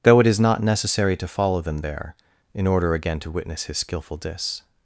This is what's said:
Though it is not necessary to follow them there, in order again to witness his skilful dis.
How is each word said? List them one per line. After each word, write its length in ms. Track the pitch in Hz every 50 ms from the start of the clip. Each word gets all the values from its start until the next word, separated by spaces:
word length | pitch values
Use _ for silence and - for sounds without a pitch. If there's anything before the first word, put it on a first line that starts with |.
| -
Though 160 | 120 120 120
it 80 | 117
is 120 | 117 107 101
not 240 | 113 113 113 - 107
necessary 520 | 110 107 - - 104 - - 101 98 92
to 100 | - 95
follow 340 | 90 - - 101 95 92 87
them 180 | 82 82 76 76
there, 360 | 78 76 73 - - 80 - _ _ _ _ _ _ _ _
in 140 | - 95
order 260 | 95 95 92 87 85 82
again 260 | 80 80 87 80 78
to 100 | - 80
witness 340 | 80 87 - - 80 - -
his 120 | - -
skilful 400 | - - - 90 80 - - 80
dis. 460 | 78 - 80 82 - - - - - _ _ _ _ _